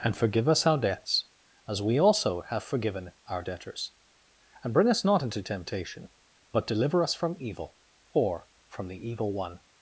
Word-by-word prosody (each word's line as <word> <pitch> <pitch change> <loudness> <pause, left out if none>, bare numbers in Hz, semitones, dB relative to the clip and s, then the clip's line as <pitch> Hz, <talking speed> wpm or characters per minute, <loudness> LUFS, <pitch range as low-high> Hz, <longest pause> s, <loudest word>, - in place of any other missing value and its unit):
And 115 -2 0
Forgive 115 +3 +2
us 160 0 +5
our 160 -1 +6
debts, 100 -8 +1 0.4
as 105 -2 -3
we 115 +6 +2
also 200 - +5
have 110 -3 -3
forgiven 100 -8 -4 0.2
our - - -5
debtors.' - - -7 0.7
And 120 - -4
Bring 215 - +6
us 235 -5 +4
not 200 -5 +4
into 110 -5 -4
temptation, 95 -2 -7 0.4
but - - 0
deliver 145 +11 +2
us 170 - +2
from 170 0 -3
evil, 110 -9 -9 0.4
or, - - 0 0.2
from 95 - -10
the 95 +5 -11
evil 110 -3 -3
one. 90 -3 -6
115 Hz, 170 wpm, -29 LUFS, 100-155 Hz, 0.7 s, our